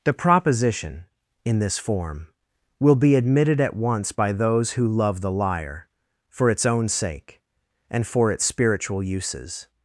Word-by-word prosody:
The 145 - +2
proposition, 125 - +1 0.4
in 115 -2 0
this 100 -2 -1
form, 80 -7 -6 0.5
will 145 +1 +7
be 140 +2 +5
admitted 145 +4 +3
at 135 -6 0
once 110 -3 -2
by 105 -2 -1
those 115 +2 0
who 125 -2 0
love 105 -4 -1
the 95 -1 -4
lyre 90 -7 -4 0.4
for 125 - +1
its 115 - +1
own 115 -2 +1
sake, 100 -7 -4 0.5
and 115 -2 -2
for 115 -3 +2
its - - -1
spiritual 100 -5 0
uses. 95 -1 -7
110 Hz, 150 wpm, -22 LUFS, 95-125 Hz, 0.5 s, will